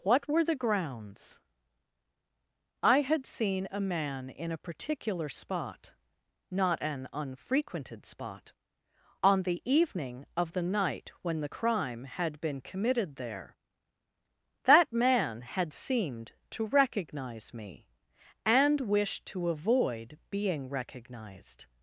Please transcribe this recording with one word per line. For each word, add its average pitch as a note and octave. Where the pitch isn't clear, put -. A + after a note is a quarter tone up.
What A#3
were D#4+
the D#4
grounds? C#3+
I B3
had C4+
seen F#3+
a G3+
man D3
in E3
a E3
particular F3
spot, -
not F#3
an C3+
unfrequented C#3
spot, -
on F#3+
the F3
evening D#3+
of E3+
the F3
night F3
when E3
the D3
crime C#3
had D3+
been C#3
committed G3+
there; A2
that D4+
man A3+
had E3
seemed C#3
to A3
recognize D#3
me, G#2
and C#4
wished G#3
to F3
avoid D3+
being F3+
recognized. A#2+